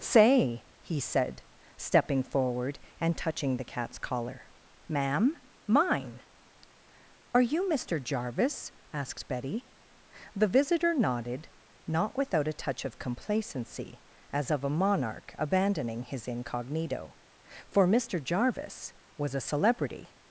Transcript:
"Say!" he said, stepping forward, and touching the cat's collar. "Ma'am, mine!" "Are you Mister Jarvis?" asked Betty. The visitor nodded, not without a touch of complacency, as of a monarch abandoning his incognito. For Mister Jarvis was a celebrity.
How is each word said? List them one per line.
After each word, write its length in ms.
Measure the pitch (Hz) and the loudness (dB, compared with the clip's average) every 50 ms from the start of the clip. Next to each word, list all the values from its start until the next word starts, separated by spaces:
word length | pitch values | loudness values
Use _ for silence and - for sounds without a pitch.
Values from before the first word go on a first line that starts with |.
"Say!" 640 | - - - 226 214 233 277 262 160 120 117 117 - - - _ | -6 6 8 8 8 10 8 6 4 2 -2 -6 -10 -18 -20 _
he 180 | - - 170 147 | -8 -4 -4 -4
said, 440 | - - - 139 127 127 127 - - - - - - - - | -4 0 0 0 0 0 -4 -12 -18 -20 -20 -20 -20 -20 -16
stepping 460 | - - - - 156 - - 139 135 127 | -14 -4 4 4 4 4 4 0 0 0
forward, 560 | - - 139 131 127 120 123 123 135 143 - - - - - | 0 0 0 2 2 0 -2 -2 -4 -4 -8 -16 -20 -8 -2
and 160 | 156 165 170 | 0 0 0
touching 420 | - - 170 - - 151 135 127 | 0 -2 -4 -2 -2 -2 0 0
the 120 | 123 123 - | -2 -4 -6
cat's 300 | - 127 120 113 - - | -4 -4 -4 -4 -6 -10
collar. 460 | - - 131 123 117 123 - - - - - - - - - - - - | -6 -4 -4 -2 -2 -4 -8 -10 -14 -20 -20 -20 -20 -20 -20 -20 -8 -4
"Ma'am, 480 | 156 143 139 135 139 156 214 277 330 - - - - - - | -2 0 0 0 2 2 2 2 0 -2 -16 -20 -20 -12 -2
mine!" 540 | - 214 277 370 370 269 139 135 120 117 120 - - - - - - - - - - - - - - - - - - - - - - - | 2 2 4 4 2 0 -2 -2 -8 -14 -14 -18 -20 -20 -20 -20 -20 -20 -20 -20 -20 -20 -20 -20 -20 -20 -20 -20 -20 -20 -20 -18 0 2
"Are 60 | 247 | 2
you 280 | 254 226 285 339 392 381 | 2 2 0 0 0 0
Mister 300 | 330 247 - - 175 147 | 0 -2 -2 -4 -4 -4
Jarvis?" 720 | 123 - 143 123 123 123 120 151 226 285 - - - - - - - - | -2 -4 -4 -2 -4 -4 0 0 0 0 0 -6 -12 -16 -16 -18 -18 -10
asked 360 | - 147 135 - - - - | -8 -8 -6 -6 -10 -12 -8
Betty. 400 | - 139 123 117 135 175 240 - - - - - - - - - - - - - - - | -6 -6 -4 -4 -4 -6 -6 -8 -10 -20 -20 -20 -20 -20 -20 -20 -20 -20 -20 -20 -12 0
The 120 | 196 214 | 2 2
visitor 480 | 190 185 262 285 - 339 330 - 339 330 | 6 6 4 4 4 2 2 2 2 2
nodded, 540 | 302 196 135 123 120 113 120 123 143 - - - - - - - - - | 2 2 2 2 0 -2 -4 -6 -6 -8 -14 -20 -20 -20 -20 -20 -12 -6
not 320 | - 156 160 190 226 - | -2 0 0 0 0 0
without 300 | 262 277 - - 160 143 | -2 -2 0 0 0 0
a 100 | 156 151 | 0 -4
touch 260 | - - - 131 - - | -4 -4 -6 -4 -4 -6
of 140 | 135 - | -8 -8
complacency, 1040 | - - 135 123 - - - 208 220 214 - - 262 233 - - - 113 - - - - - - - - - - | -6 -6 -4 -4 -4 -4 -2 -2 -2 -2 -2 -6 -6 -6 -6 -8 -10 -10 -10 -12 -18 -20 -20 -20 -20 -14 -4 -2
as 160 | 143 139 - | -2 0 0
of 140 | 156 135 135 | -2 0 0
a 80 | 139 | 0
monarch 640 | 147 160 190 202 202 170 127 113 107 - - - - | 0 2 2 2 2 2 0 -2 -4 -8 -14 -16 -6
abandoning 640 | - 151 143 190 185 196 202 196 170 123 117 113 117 | -6 -2 0 2 2 2 2 0 0 -2 -4 -4 -6
his 260 | 127 - 143 123 - | -6 -6 -6 -6 -4
incognito. 840 | - 120 120 123 - - 123 120 123 147 160 165 156 - - 82 - - - - - - - - - - - - | -4 -4 -4 -4 -4 -4 -4 -4 -2 -4 -4 -2 -4 -4 -6 -8 -12 -16 -20 -20 -20 -20 -20 -20 -20 -20 -20 -20
For 180 | - - 202 185 | 0 4 4 6
Mister 340 | 175 202 247 - - - 165 | 6 4 2 2 0 -4 -4
Jarvis 720 | 131 - 170 185 233 254 - - - - - - - - - - - - - - | -2 -2 0 2 2 2 0 -2 -8 -10 -12 -14 -14 -14 -16 -18 -20 -20 -6 -4
was 160 | 147 139 127 | -2 -2 -2
a 60 | 135 | -2
celebrity. 720 | - - - 143 175 220 240 - 143 - - - - - - - - - | -2 -2 0 4 4 4 4 2 -2 -4 -4 -8 -12 -16 -20 -20 -20 -20